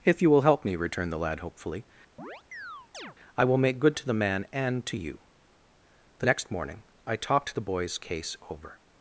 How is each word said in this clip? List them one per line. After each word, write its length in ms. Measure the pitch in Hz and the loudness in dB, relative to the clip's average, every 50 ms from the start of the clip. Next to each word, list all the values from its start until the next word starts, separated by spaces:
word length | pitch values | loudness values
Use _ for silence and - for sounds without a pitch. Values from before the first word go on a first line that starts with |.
| _ | _
"If 160 | 185 165 - | 4 4 6
you 120 | 185 160 | 6 8
will 100 | 147 143 | 8 8
help 240 | 135 151 147 - - | 8 6 4 4 2
me," 100 | 104 90 | -4 -2
returned 380 | 82 85 82 - - 90 85 82 | -2 -2 -4 -2 -4 -4 -2 -2
the 60 | 78 | -2
lad 220 | 82 80 78 78 | -2 -2 -4 -4
hopefully, 440 | 87 82 - - - 90 80 98 120 _ - - - _ _ - - - - - _ _ 1077 932 1077 1077 1077 1077 988 _ - - - 208 - - - - _ | -8 -12 -12 -8 -8 -8 -8 -8 -10 _ -20 -20 -20 _ _ -18 -16 -16 -16 -16 _ _ -16 -14 -14 -14 -14 -16 -18 _ -16 -16 -16 -16 -18 -20 -20 -10 _
"I 80 | - 123 | 0 2
will 140 | 127 127 131 | 4 4 4
make 200 | 131 131 127 123 | 2 0 0 4
good 160 | 139 156 147 | 4 4 4
to 100 | - - | 2 -4
the 80 | 123 113 | -2 0
man 320 | 110 104 98 95 95 98 - | 0 2 2 0 -2 -4 -6
and 320 | - 139 135 127 127 127 113 | -6 -4 -2 -2 -2 -2 -4
to 100 | - - | -4 -6
you." 220 | 110 85 73 65 - _ _ _ _ _ _ _ _ _ _ _ _ _ _ _ _ _ _ _ _ | -6 -6 -6 -10 -10 _ _ _ _ _ _ _ _ _ _ _ _ _ _ _ _ _ _ _ _
The 80 | - | 0
next 280 | 120 131 - - - | 2 2 0 -2 -6
morning 320 | 107 87 76 69 85 107 - _ _ _ _ | -6 -6 -4 -6 -10 -14 -18 _ _ _ _
I 120 | - 113 | -4 -4
talked 400 | - - - 139 139 - - - | -4 0 2 2 2 2 -2 -6
the 80 | 135 | -6
boy's 340 | 107 95 92 90 87 85 - | -4 -2 -2 -2 -2 -4 -6
case 400 | - - - 87 80 80 - - - - - | -10 -8 -6 -6 -6 -6 -8 -12 -12 -12 -14
over 300 | 80 80 80 76 - _ _ _ _ _ | -12 -12 -12 -18 -18 _ _ _ _ _